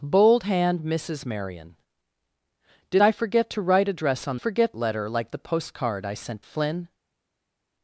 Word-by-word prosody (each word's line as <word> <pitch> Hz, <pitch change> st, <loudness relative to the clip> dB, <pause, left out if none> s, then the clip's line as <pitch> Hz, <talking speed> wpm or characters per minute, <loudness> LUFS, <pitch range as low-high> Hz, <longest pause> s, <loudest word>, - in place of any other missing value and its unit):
Bold 205 Hz, +9 st, +6 dB
hand: 175 Hz, -4 st, +1 dB
Missus 155 Hz, -2 st, -4 dB
Marion. 90 Hz, -7 st, -8 dB, 1.1 s
Did 190 Hz, +2 st, +5 dB
I 210 Hz, +1 st, +8 dB
forget 230 Hz, +1 st, 0 dB
to 215 Hz, -, -3 dB
write 190 Hz, +1 st, +4 dB
address 145 Hz, -7 st, -2 dB
on 130 Hz, -, -3 dB
forget 230 Hz, -, 0 dB
letter 110 Hz, -2 st, -3 dB
like 115 Hz, 0 st, -3 dB
the -, -, -8 dB
postcard 120 Hz, -, -4 dB
I 100 Hz, +1 st, -5 dB
sent 105 Hz, 0 st, -10 dB
Flynn? 155 Hz, +3 st, -4 dB
155 Hz, 145 wpm, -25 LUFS, 115-195 Hz, 1.1 s, I